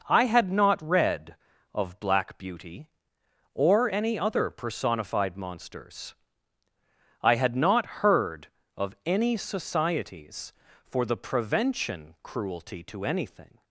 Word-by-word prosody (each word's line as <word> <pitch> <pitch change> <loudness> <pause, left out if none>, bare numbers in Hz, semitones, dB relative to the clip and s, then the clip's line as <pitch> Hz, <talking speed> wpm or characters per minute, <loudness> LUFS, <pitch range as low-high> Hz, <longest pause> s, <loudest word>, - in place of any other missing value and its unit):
I 240 - +7
had 235 -5 +4
not 200 -1 +4
read 155 - +1 0.4
of 95 -2 -4
"Black 95 -2 0
Beauty" 90 - -12 0.6
or 200 - +4
any 220 +3 0
other 210 +3 0
personified 110 -5 -2
monsters; 90 -3 -11 1.1
I 120 - +6
had 125 0 +1
not 200 - +4
heard 80 - +1 0.3
of 100 0 -4
any 225 +7 +1
societies 160 - -4 0.3
for 125 -1 -2
the 120 0 -1
prevention 115 - -2
cruelty 90 -3 -7
to - - -9
anything. - - -5
120 Hz, 110 wpm, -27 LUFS, -, 1.1 s, I